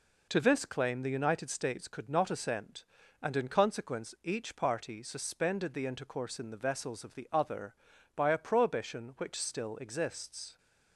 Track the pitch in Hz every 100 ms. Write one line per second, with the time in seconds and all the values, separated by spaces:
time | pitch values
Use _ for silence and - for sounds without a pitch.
0 | _ _ _ 170 156 285 - - 123 123
1 | 135 131 147 165 143 - 139 123 - -
2 | 113 156 185 156 - 110 - - _ _
3 | - _ 156 135 131 - 208 208 - 120
4 | 113 - - 220 - - 147 113 - 110
5 | 123 135 - - 165 196 175 135 131 127
6 | 135 143 123 - 113 110 131 131 135 113
7 | 107 - 120 160 147 107 104 _ _ -
8 | _ - 147 160 - 226 240 123 - 127
9 | 117 139 175 - - - 113 107 120 127
10 | 143 - - - - - _ _ _